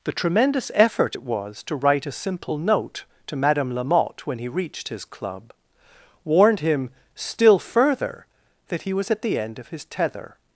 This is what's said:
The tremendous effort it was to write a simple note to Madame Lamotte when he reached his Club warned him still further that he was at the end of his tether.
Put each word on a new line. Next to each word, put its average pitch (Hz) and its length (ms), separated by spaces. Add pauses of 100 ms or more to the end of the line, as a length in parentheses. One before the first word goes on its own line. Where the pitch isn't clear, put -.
The - 80
tremendous 240 600
effort 196 440
it - 100
was 104 400
to 160 120
write 139 320
a 143 40
simple 180 460
note 151 480 (220)
to - 80
Madame 139 380
Lamotte 131 540
when 127 120
he 123 100
reached 165 400
his 107 160
Club 98 480 (720)
warned 190 360
him 143 320 (240)
still 220 440
further - 680 (420)
that 165 140
he 190 100
was 190 160
at 214 120
the 180 180
end 110 200
of 120 100
his 151 160
tether. - 520 (180)